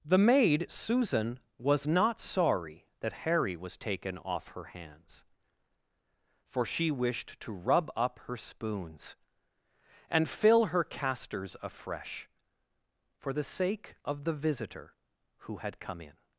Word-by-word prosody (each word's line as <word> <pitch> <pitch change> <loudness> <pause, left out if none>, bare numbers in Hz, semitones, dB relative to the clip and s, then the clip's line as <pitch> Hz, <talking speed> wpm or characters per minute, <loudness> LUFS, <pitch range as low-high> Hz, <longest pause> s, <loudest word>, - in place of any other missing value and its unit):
The 175 +5 +5
maid 215 - +6
Susan 130 - +1 0.2
was 145 +3 +2
not 210 +9 +4
sorry 85 - 0
that - - -2
Harry 160 - +1
was 90 +2 -9
taken 95 -3 -4
off - - -5
her - - -11
hands; 85 -1 -14 1.2
for - - -1
she 165 -1 +1
wished 125 -4 -2
to 115 - -7
rub 105 - +2
up 125 +2 0
her 125 - -7
spoons, 100 -8 -7 0.9
and 160 0 +4
fill 225 +1 +7
her 175 -1 +2
castors 130 -10 -4
afresh, - - -8 0.9
for 135 - -4
the 150 +1 -1
sake 190 +8 -2
of 145 0 -4
the 165 - +1
visitor 145 -7 -4 0.4
who - - -9
had - - -7
come 90 -3 -8
in. 75 -3 -16
140 Hz, 130 wpm, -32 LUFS, -, 1.2 s, fill